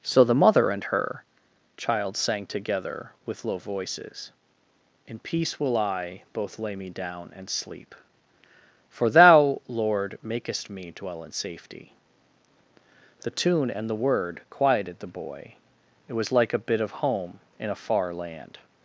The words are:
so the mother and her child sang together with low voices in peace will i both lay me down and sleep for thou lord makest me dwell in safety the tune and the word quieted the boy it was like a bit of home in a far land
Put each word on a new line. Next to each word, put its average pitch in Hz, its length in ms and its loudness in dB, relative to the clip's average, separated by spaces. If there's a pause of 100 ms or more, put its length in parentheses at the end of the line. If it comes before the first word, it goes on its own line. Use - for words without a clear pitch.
so - 200 6
the 117 120 6
mother 143 380 6
and 101 200 -4
her - 320 -2 (540)
child 104 400 -2
sang 104 300 -2
together 98 680 -6 (140)
with - 180 -8
low 101 140 -2
voices - 720 -8 (800)
in 110 120 -10
peace - 380 -4
will 131 160 2
i 92 460 -2 (100)
both 107 260 -6
lay 107 160 -6
me 95 140 -8
down 90 480 -10
and 95 140 -14
sleep - 440 -10 (1000)
for 117 180 2
thou 151 580 10
lord 104 560 -2
makest 113 460 -6
me 92 260 -10
dwell 87 260 -10
in 80 100 -14
safety - 580 -12 (1300)
the 120 80 -4
tune 160 400 0
and 110 200 -6
the 113 40 -2
word 107 460 -2 (100)
quieted 107 500 0
the 101 60 -10
boy 80 500 -12 (520)
it 123 60 -8
was 113 180 -2
like 120 220 4
a 113 40 0
bit 110 220 0
of 107 120 -2
home 98 480 -4 (200)
in 110 80 -4
a 101 80 -4
far 92 380 -2
land 80 440 -10 (260)